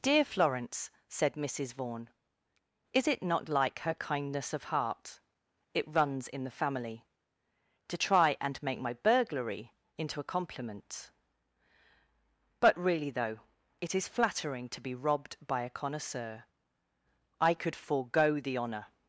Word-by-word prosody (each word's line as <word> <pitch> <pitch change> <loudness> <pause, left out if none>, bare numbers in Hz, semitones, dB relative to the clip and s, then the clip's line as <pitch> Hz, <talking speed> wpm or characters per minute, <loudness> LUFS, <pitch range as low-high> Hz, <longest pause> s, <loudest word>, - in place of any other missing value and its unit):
"Dear 290 +2 +6
Florence," 140 - +1 0.2
said - - 0
Missus 140 -3 -3
Vaughan, 120 -3 -7 0.8
"is 260 +2 +4
it 290 -5 +3
not 170 -3 0
like 140 -4 +2
her 165 - 0
kindness 145 -3 -3
of - - -6
heart, - - -2 0.6
it 155 - -1
runs 140 -5 +2
in 135 0 -7
the 130 -2 -8
family, 120 -5 -3 0.8
to 175 - -5
try 165 -7 +6
and 140 0 -3
make 130 -2 -2
my 120 -1 -3
burglary 135 - +2 0.2
into 155 -2 -4
a - - -11
compliment, 125 - -6 1.5
but - - +9
really 170 -5 +1
though 115 -3 -3 0.4
it 175 +1 -3
is 190 0 +1
flattering 145 - 0
to - - -7
be 130 -1 -6
robbed 145 +3 -1
by 130 -3 -1
a 125 - -6
connoisseur 125 -6 -6 1.0
I 165 +1 +7
could 165 -1 -3
forego 150 +2 +2
the 135 -2 -3
honour. 110 -4 -4
140 Hz, 140 wpm, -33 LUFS, 125-160 Hz, 1.5 s, but